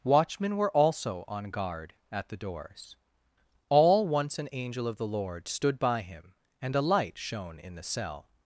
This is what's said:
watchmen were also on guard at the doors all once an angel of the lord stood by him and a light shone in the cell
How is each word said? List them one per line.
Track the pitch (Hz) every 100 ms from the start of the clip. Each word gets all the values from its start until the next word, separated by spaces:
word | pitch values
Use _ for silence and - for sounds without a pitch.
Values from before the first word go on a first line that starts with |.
watchmen | 127 143 165 - 202 208
were | 202
also | 147 156 156 127 90 -
on | 104 101
guard | 101 95 82 80 _ _
at | 104 -
the | 98
doors | 101 82 - - - - _ _ _ _ _ _ _
all | 143 165 202 196
once | 147 147 -
an | 147
angel | 131 123 123 117
of | 110
the |
lord | 110 104 95 87 -
stood | - 143 135
by | 127 117
him | 90 82 - _ _ _
and | 127
a | 139
light | 147 196 104 -
shone | - 110 87 80
in | 92
the | 87
cell | - - 92 76 _ _